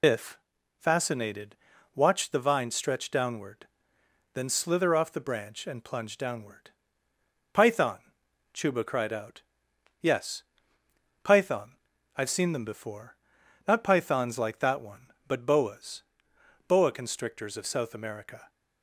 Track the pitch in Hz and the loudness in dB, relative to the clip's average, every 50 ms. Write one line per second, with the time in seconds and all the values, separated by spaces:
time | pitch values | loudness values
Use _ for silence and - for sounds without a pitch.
0 | - 151 113 - - - - _ _ _ _ _ _ _ _ _ - 165 160 170 | 6 4 4 2 -4 -14 -18 _ _ _ _ _ _ _ _ _ 0 0 0 2
1 | - - 156 123 113 107 101 101 104 104 - _ _ _ _ - _ _ _ 131 | 0 -2 -2 -2 -4 -4 -6 -8 -14 -16 -18 _ _ _ _ -20 _ _ _ 4
2 | 143 170 190 - - - - 139 123 143 143 139 123 117 - - - 147 131 127 | 4 4 4 2 -4 -2 -4 0 2 2 2 2 0 -4 -6 -4 -2 -2 -4 -4
3 | - - - 135 127 123 117 107 101 98 107 _ - _ _ _ _ _ _ _ | -6 -4 -2 -2 -2 -2 -4 -8 -12 -16 -18 _ -20 _ _ _ _ _ _ _
4 | _ _ _ _ _ _ _ 131 127 135 - - - 170 170 180 185 175 165 156 | _ _ _ _ _ _ _ -6 -4 -2 -4 -4 -2 -2 0 0 2 2 2 2
5 | 160 - - 156 127 139 123 110 104 107 107 - - 185 139 117 _ - - 120 | 0 -2 -6 -8 -6 -4 -6 -6 -6 -10 -14 -12 -10 -10 -10 -12 _ -8 -8 -8
6 | 113 107 - - 135 123 120 113 104 101 - - _ - _ _ _ _ _ _ | -8 -8 -8 -6 -6 -6 -6 -8 -12 -18 -20 -20 _ -20 _ _ _ _ _ _
7 | _ _ _ _ _ _ _ _ _ _ _ - 214 240 226 - 151 117 95 - | _ _ _ _ _ _ _ _ _ _ _ 6 6 6 6 4 0 0 0 -8
8 | _ _ _ _ _ _ _ _ _ _ _ - - 151 127 120 110 - - 127 | _ _ _ _ _ _ _ _ _ _ _ -4 -4 -2 -2 -2 -4 -2 -2 -2
9 | 110 107 110 107 104 - _ - _ _ _ _ _ _ _ _ _ _ _ _ | -2 -2 -4 -8 -10 -14 _ -20 _ _ _ _ _ _ _ _ _ _ _ _
10 | - 165 135 101 - - - - _ _ _ _ _ _ _ _ _ _ _ _ | 2 2 2 2 0 -8 -12 -12 _ _ _ _ _ _ _ _ _ _ _ _
11 | _ _ _ _ _ - 202 202 196 - 135 104 104 117 _ _ _ _ _ _ | _ _ _ _ _ 6 6 6 6 2 -4 -6 -6 -14 _ _ _ _ _ _
12 | _ _ _ - 135 127 - - 180 175 160 135 110 107 104 - - 117 104 104 | _ _ _ -4 -4 -2 0 0 0 0 0 -2 -4 -6 -10 -10 -12 -12 -12 -12
13 | 117 - - _ _ _ _ _ _ _ _ _ _ - 214 226 - - 190 175 | -16 -20 -20 _ _ _ _ _ _ _ _ _ _ 2 2 2 4 4 4 4
14 | - - 151 131 123 120 113 131 117 110 110 _ - 131 135 143 120 104 104 - | 4 2 0 0 0 -2 -2 -2 -2 -2 -2 _ 0 0 0 0 -6 -16 -20 -20
15 | - _ _ _ _ _ 139 120 120 135 147 151 131 101 101 - - - - - | -20 _ _ _ _ _ -6 -4 2 4 4 4 4 2 -4 -12 -16 -16 -16 -16
16 | _ _ _ _ _ _ _ _ _ _ _ _ _ _ 180 190 180 139 - - | _ _ _ _ _ _ _ _ _ _ _ _ _ _ 4 6 6 4 2 -2
17 | 123 113 - - 127 113 - - 110 104 - 110 98 - - 131 117 113 - 110 | -8 -8 -6 -6 -6 -8 -6 -8 -10 -10 -10 -10 -10 -4 -4 -4 -4 -4 -6 -10
18 | 110 110 104 104 104 - - - - _ _ _ _ _ _ _ | -10 -10 -10 -12 -14 -18 -20 -20 -20 _ _ _ _ _ _ _